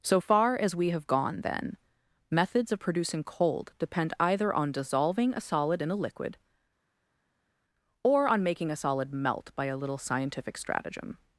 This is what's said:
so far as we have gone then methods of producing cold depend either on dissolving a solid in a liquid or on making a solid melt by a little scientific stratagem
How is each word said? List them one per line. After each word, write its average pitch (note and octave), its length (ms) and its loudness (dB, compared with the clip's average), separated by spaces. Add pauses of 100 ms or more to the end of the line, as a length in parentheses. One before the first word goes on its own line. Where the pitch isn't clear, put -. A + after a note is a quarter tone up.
so F#3+ 160 6
far G#3+ 400 4
as F#3+ 180 0
we F3 160 2
have E3 160 -4
gone C3+ 340 2
then - 340 -4 (560)
methods F#3 400 2
of G#3 80 -2
producing E3 440 -2
cold - 560 -2
depend D#3+ 380 -2
either G3 360 2
on D3 180 0
dissolving D#3 640 0
a A#3 80 -4
solid D#3 400 0
in D3+ 100 -2
a G3 40 0
liquid - 420 -6 (1700)
or C#4 260 4
on G#3+ 160 4
making E3+ 280 0
a D3+ 60 -4
solid C#3 380 -2
melt C3+ 400 -2
by C#3 120 -4
a C3+ 100 -2
little C#3 220 -4
scientific C3 600 -4
stratagem - 600 -6 (180)